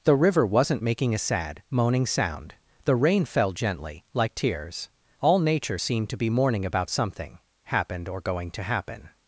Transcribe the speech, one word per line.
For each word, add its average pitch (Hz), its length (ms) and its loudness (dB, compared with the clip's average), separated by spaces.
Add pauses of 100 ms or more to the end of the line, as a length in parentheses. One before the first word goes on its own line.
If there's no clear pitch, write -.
The 147 120 6
river 160 320 4
wasn't 120 340 2
making 117 320 0
a 107 60 0
sad, 80 500 -4
moaning 123 380 2
sound; 80 480 -4 (300)
the 135 100 4
rain 165 300 2
fell 107 260 0
gently, 80 520 -6 (120)
like 113 180 0
tears. 85 560 -4 (320)
All 165 160 4
nature 156 400 0
seemed 113 360 -2
to 107 60 -6
be 113 120 0
mourning 117 360 2
about 92 240 -2
something, - 500 -4 (260)
happened 90 420 -4
or 95 140 -8
going 90 300 -4
to 98 120 -8
happen. 95 460 -6 (180)